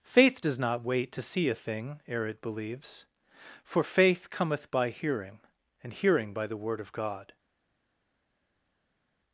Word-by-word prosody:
Faith 255 Hz, 0 st, +7 dB
does 150 Hz, -6 st, 0 dB
not 120 Hz, -2 st, -1 dB
wait 125 Hz, +1 st, -1 dB
to 130 Hz, -, -4 dB
see 150 Hz, -, +2 dB
a 115 Hz, -, -1 dB
thing, 115 Hz, +8 st, -8 dB
ere 115 Hz, -2 st, -2 dB
it 110 Hz, -, -8 dB
believes, 115 Hz, +5 st, -8 dB, 0.6 s
for -, -, +1 dB
"faith 185 Hz, -1 st, +5 dB
cometh 150 Hz, -5 st, -2 dB
by 125 Hz, -2 st, +2 dB
hearing, 110 Hz, -6 st, -4 dB, 0.4 s
and 120 Hz, -3 st, -11 dB
hearing 155 Hz, -, +2 dB
by 110 Hz, +1 st, -3 dB
the 110 Hz, -, -7 dB
word 110 Hz, +1 st, -4 dB
of 100 Hz, -, -13 dB
God." 105 Hz, -3 st, -6 dB
120 Hz, 150 wpm, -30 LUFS, 110-150 Hz, 0.6 s, Faith